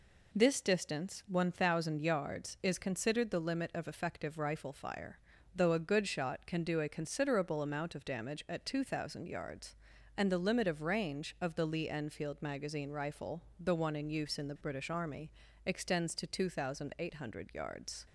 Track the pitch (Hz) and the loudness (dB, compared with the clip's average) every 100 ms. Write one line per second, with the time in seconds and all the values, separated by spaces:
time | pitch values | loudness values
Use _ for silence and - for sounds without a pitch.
0 | - - - 196 254 277 - 180 - 151 | -20 -20 -6 8 8 8 4 2 2 -4
1 | 185 - - 180 180 - 180 170 160 151 | -4 -8 0 4 4 4 4 4 2 0
2 | 160 156 143 - - - 196 175 196 185 | 2 2 0 -6 -8 -2 -2 0 -2 0
3 | 226 226 233 175 165 165 170 170 156 - | 2 2 2 0 0 0 -2 -4 -6 -4
4 | 170 - 156 160 147 156 - - - - | -4 -2 -6 -2 -2 -2 -6 -8 -8 -6
5 | - - - - - 180 175 165 160 208 | -8 -14 -20 -20 -12 4 6 6 4 2
6 | 196 - 131 - - 175 165 165 151 - | 2 -2 -2 -4 -2 -2 2 2 0 -2
7 | 160 - 277 226 175 151 147 147 165 147 | -4 2 4 4 4 0 0 -2 -2 -6
8 | - 123 113 147 - 165 - 269 269 143 | -4 -4 -4 -6 -6 -6 -2 -2 0 -2
9 | - - - - - - - - - - | -4 -8 -6 -6 -6 -8 -14 -18 -20 -20
10 | - - 202 180 185 240 196 151 156 214 | -12 0 2 4 4 4 2 0 0 0
11 | 175 143 160 - 180 165 160 160 156 151 | 0 -4 -8 -4 -2 0 0 2 0 -2
12 | 151 - 147 139 151 139 147 151 143 147 | -4 -4 -6 -4 -4 -4 -4 -4 -4 -2
13 | 143 - 95 165 - - 175 165 160 151 | -4 -4 -6 -6 -10 -4 0 2 2 0
14 | 151 156 147 - 143 143 156 135 135 170 | 0 0 0 -2 -4 -4 -6 -4 -4 -2
15 | 165 131 156 - - - - 180 - 175 | -2 -6 -10 -14 -20 -6 -4 -4 2 2
16 | 165 - 175 - 185 165 135 139 143 - | 2 -2 -6 -2 0 0 -4 -4 -6 -4
17 | 170 147 120 90 90 76 60 50 - - | -6 -6 -8 -8 -8 -6 -6 -6 -10 -10
18 | - | -12